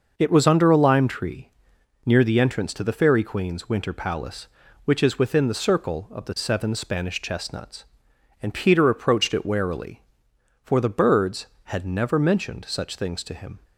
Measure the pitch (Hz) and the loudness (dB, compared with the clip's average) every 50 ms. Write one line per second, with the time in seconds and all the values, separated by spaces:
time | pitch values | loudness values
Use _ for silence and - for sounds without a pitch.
0 | _ _ _ _ 156 147 170 151 135 156 160 165 170 165 165 151 147 135 131 135 | _ _ _ _ 0 4 4 4 6 6 4 6 6 6 6 6 6 6 6 4
1 | 135 120 - - 92 85 - - - _ _ _ _ _ _ _ _ _ _ _ | 4 0 -2 -6 -8 -8 -8 -12 -18 _ _ _ _ _ _ _ _ _ _ _
2 | _ 120 117 127 123 110 110 117 123 127 - - 95 90 - - 107 113 107 - | _ 4 6 6 6 4 4 2 2 2 0 -4 -6 -6 -6 -6 -6 -6 -2 2
3 | 160 156 135 113 107 - - 101 95 90 87 85 - - 113 101 - 95 87 - | 2 4 4 2 0 -2 -4 -6 -4 -4 -6 -8 -6 -4 -4 -4 -4 -6 -8 -6
4 | - 92 85 78 60 65 - - - _ _ _ _ - _ _ _ - 143 - | -6 -6 -6 -6 -8 -10 -14 -16 -18 _ _ _ _ -20 _ _ _ -2 0 2
5 | 147 131 - - 131 - - 156 139 120 107 - - - 190 170 - - 82 78 | 2 0 2 0 -2 0 2 0 0 0 -2 -2 0 0 0 0 0 -6 -8 -8
6 | 104 _ - - - - - - - - 113 107 - 107 110 - - _ 98 87 | -10 _ -16 -14 -10 -8 -8 -8 -2 -2 -2 -2 -2 -4 -4 -6 -6 _ -6 -4
7 | 90 90 - - - - 90 - - - - 117 117 _ - - - _ _ _ | -4 -6 -6 -8 -8 -8 -8 -8 -8 -10 -12 -14 -16 _ -20 -20 -20 _ _ _
8 | _ _ _ _ _ _ _ _ - 104 - - - 190 180 165 156 131 113 - | _ _ _ _ _ _ _ _ -8 -8 -8 0 4 4 6 6 6 2 2 0
9 | - - 120 110 - - - - - 95 104 104 98 90 85 65 - - - _ | 0 0 0 2 0 -2 -2 -4 -2 -2 -2 0 0 -2 -4 -6 -8 -12 -16 _
10 | _ _ _ _ _ _ _ _ _ _ _ _ _ - 135 127 117 117 101 - | _ _ _ _ _ _ _ _ _ _ _ _ _ -2 0 0 0 -2 0 2
11 | 190 240 160 107 95 92 95 - - _ _ _ _ - - 92 90 95 92 98 | 2 4 4 4 2 0 -4 -8 -14 _ _ _ _ -8 -8 -6 -4 -4 -2 -2
12 | 117 120 160 151 147 156 202 196 - - 117 117 - - - - 87 - - - | -2 0 0 2 2 2 2 0 -2 -8 -12 -12 -12 -10 -8 -8 -8 -8 -8 -6
13 | 104 90 85 - - - 87 - 98 - - - _ _ _ | -6 -6 -6 -8 -10 -12 -12 -12 -12 -14 -16 -16 _ _ _